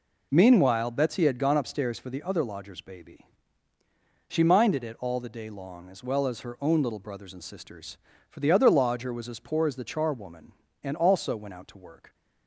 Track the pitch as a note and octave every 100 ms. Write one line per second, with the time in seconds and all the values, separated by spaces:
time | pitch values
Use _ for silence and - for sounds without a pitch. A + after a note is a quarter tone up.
0 | _ _ _ D3 A3+ A#3 C3+ A2+ A#2+ A#2+
1 | D#3+ - D#3 B2+ C3+ D3+ C3 - B2+ A#2
2 | B2+ C3 F3 F#3+ A#2+ G2+ G2 F2 - F#2
3 | D#2+ - _ _ _ _ _ _ _ _
4 | _ _ _ - E3 F#3 A#3 C#3+ A2+ A#2
5 | B2+ B2 A#2+ A2+ A2 G2+ F#2 F2 F2+ F#2+
6 | B2+ C#3 C#3 A#2 A#2+ A#2+ D3 D#3+ B2+ G#2+
7 | G2+ G2 G2 F#2 - G2 - E2+ - -
8 | _ _ _ - C#3+ F#3 B3 D#3+ B2 A#2+
9 | B2+ A#2+ A#2 A#2 - D#3 D#3 A#2+ A#2+ D#3
10 | D#3 C3 F#2+ E2 D2+ _ _ _ C#3 E3
11 | E3+ G3 - A2+ G#2 F2+ F#2 G2 F2+ E2
12 | - _ _ _